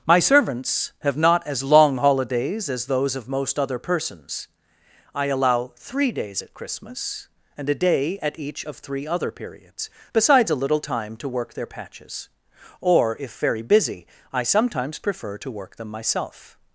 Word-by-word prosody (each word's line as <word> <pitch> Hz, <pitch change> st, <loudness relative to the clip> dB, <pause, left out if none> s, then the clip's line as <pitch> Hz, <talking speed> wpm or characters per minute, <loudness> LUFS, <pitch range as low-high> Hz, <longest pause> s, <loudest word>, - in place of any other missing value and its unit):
My 170 Hz, +2 st, +9 dB
servants 175 Hz, -, +4 dB
have 140 Hz, -2 st, 0 dB
not 165 Hz, +3 st, +4 dB
as 135 Hz, -3 st, -2 dB
long 150 Hz, -1 st, +7 dB
holidays 135 Hz, -, +1 dB
as 125 Hz, -1 st, -3 dB
those 135 Hz, 0 st, 0 dB
of 130 Hz, -2 st, -8 dB
most 135 Hz, +1 st, -1 dB
other 135 Hz, -3 st, -1 dB
persons. 140 Hz, -, -4 dB, 0.7 s
I 140 Hz, 0 st, -1 dB
allow 125 Hz, -3 st, +1 dB
three 270 Hz, -, -1 dB
days 100 Hz, -, -4 dB
at -, -, -15 dB
Christmas, -, -, -7 dB, 0.3 s
and 145 Hz, -1 st, -7 dB
a 145 Hz, -, +3 dB
day 175 Hz, +1 st, +1 dB
at 150 Hz, +1 st, -3 dB
each 145 Hz, 0 st, -6 dB
of 150 Hz, -1 st, -10 dB
three 140 Hz, +1 st, -7 dB
other 175 Hz, +2 st, -2 dB
periods, -, -, -10 dB, 0.2 s
besides 235 Hz, -, +6 dB
a 155 Hz, -, +2 dB
little 140 Hz, +3 st, +1 dB
time 115 Hz, -7 st, -5 dB
to 135 Hz, +3 st, -6 dB
work 125 Hz, -1 st, -5 dB
their -, -, -5 dB
patches; -, -, -11 dB, 0.5 s
or, 170 Hz, -11 st, +4 dB
if 135 Hz, -5 st, -9 dB
very 110 Hz, -, 0 dB
busy, 115 Hz, -, +3 dB, 0.3 s
I 125 Hz, -1 st, 0 dB
sometimes 155 Hz, -, +1 dB
prefer 110 Hz, -, -5 dB
to 130 Hz, -, -8 dB
work 100 Hz, -4 st, -11 dB
them 115 Hz, -1 st, -9 dB
myself. 110 Hz, +1 st, -4 dB
140 Hz, 170 wpm, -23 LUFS, 125-160 Hz, 0.7 s, My